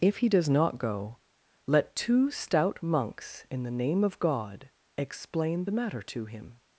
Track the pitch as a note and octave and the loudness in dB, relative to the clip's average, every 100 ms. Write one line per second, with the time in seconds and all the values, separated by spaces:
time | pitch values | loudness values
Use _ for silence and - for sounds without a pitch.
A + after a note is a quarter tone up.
0 | F#3 - A#3+ G3 D#3 C#3 E3 B2+ A#2 G#2 | 2 2 4 4 4 4 4 0 -4 -2
1 | G#2 A#2+ _ _ _ _ - D3 - - | -6 -12 _ _ _ _ 2 2 2 -6
2 | - B3 C4+ - - D#3+ F3 - E3 D#3 | 2 4 4 -2 0 2 2 -2 0 0
3 | A2 - - - - C3 B2 A#2+ B2+ F#3 | 0 -6 -16 -18 -8 -6 -4 -2 0 2
4 | G3+ - E3+ C3 G#2+ G2+ - _ _ - | 0 0 0 0 -4 -12 -18 _ _ -8
5 | C3+ - - E3 D#3+ E3+ F3+ G#3+ A#3+ A#2+ | -8 -8 -6 -2 0 -2 -2 -2 -4 -6
6 | - A#2+ A2 A2 G2 A#2 _ | -8 -8 -8 -10 -14 -20 _